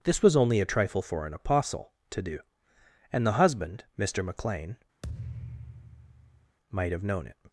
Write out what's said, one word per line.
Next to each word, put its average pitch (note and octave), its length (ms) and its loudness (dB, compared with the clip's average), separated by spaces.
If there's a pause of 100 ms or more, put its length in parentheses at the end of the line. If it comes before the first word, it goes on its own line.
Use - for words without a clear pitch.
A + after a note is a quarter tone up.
This - 200 2
was F#3 120 8
only A#2+ 240 6
a F#2+ 60 2
trifle G2 380 0
for D#2 240 -6
an" D2+ 80 -10
Apostle" - 580 -2 (180)
to G#2 120 -6
do, D#2+ 160 -6 (760)
and A#2+ 140 2
the G#2+ 100 2
husband, A#2 480 2 (140)
Mister G2+ 240 -2
McLean, F#2 560 -6 (1900)
might F2 220 -2
have F2 100 -4
known F#2+ 240 -4
it. - 100 -20 (160)